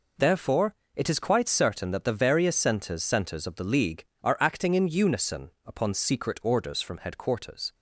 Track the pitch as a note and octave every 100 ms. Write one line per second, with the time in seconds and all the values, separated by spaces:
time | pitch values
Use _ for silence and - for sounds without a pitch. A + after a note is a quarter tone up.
0 | _ - C#3 F#3 - C#3 G#3 _ _ -
1 | - D3+ - A3 A#3+ - C3 - F#2 F#2
2 | B2 G#2+ B2+ D#3 F3+ E3 C3+ G#2+ - E2
3 | - A2+ F2+ D#2+ F2+ D#2+ F#2+ C#3 G2 D#2+
4 | - _ A#2 C3+ D3+ - F3+ F#3 F#3 D#3+
5 | G#3 A2 - C#2+ C#2 _ - - G#2+ G2
6 | - C3 - - A2 A#2+ D2+ C#2+ - F2
7 | F2 - - B2 - - - _